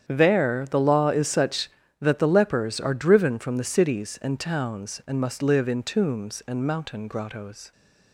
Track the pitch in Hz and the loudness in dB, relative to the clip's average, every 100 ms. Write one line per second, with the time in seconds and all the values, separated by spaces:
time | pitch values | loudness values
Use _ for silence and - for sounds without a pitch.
0 | - 139 160 202 135 123 139 143 139 147 | -6 4 4 4 2 -2 -2 2 4 4
1 | 147 147 147 - 135 - - _ _ _ | 4 0 0 0 0 -2 -8 _ _ _
2 | 143 147 156 190 202 127 110 - 135 131 | -2 2 4 4 4 0 -2 -4 -4 -2
3 | 151 208 160 117 - 123 123 - 165 107 | 6 6 6 -2 -4 -4 0 2 2 0
4 | 107 - 135 135 170 160 123 107 101 - | -6 -8 -6 -4 -4 -4 -4 -6 -10 -14
5 | - 135 127 - 139 143 123 123 - 220 | -6 -4 -4 -2 2 2 2 -4 -2 0
6 | 180 117 101 - - 123 135 160 151 107 | 0 -2 -8 -12 -8 -4 -2 -4 -6 -10
7 | 107 113 107 117 101 101 - _ _ _ | -8 -8 -8 -10 -14 -16 -20 _ _ _
8 | _ | _